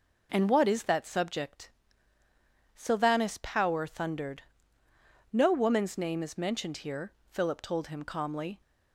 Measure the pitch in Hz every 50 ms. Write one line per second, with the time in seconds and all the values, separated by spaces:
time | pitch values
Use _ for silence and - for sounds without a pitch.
0 | _ _ _ _ _ _ - 196 196 196 240 294 294 202 214 226 - - 165 156
1 | - - - 185 175 170 - 156 143 - - - - - _ _ _ _ _ _
2 | _ _ _ _ _ _ _ _ _ _ _ _ _ _ _ - - - 233 208
3 | 226 233 233 233 226 202 - - - - - 220 196 180 165 160 160 156 - -
4 | 170 165 160 151 147 139 139 139 - _ _ _ _ _ _ _ _ _ _ _
5 | _ - _ _ _ _ - 220 277 359 370 277 226 220 240 214 202 185 - -
6 | 175 165 165 165 165 151 - - 175 190 226 - - 170 147 - - 151 139 139
7 | 165 208 _ _ _ _ - - 180 165 147 - - - 175 165 156 151 156 147
8 | 135 - - 165 151 151 151 151 151 170 202 - _ _ _ _ _ _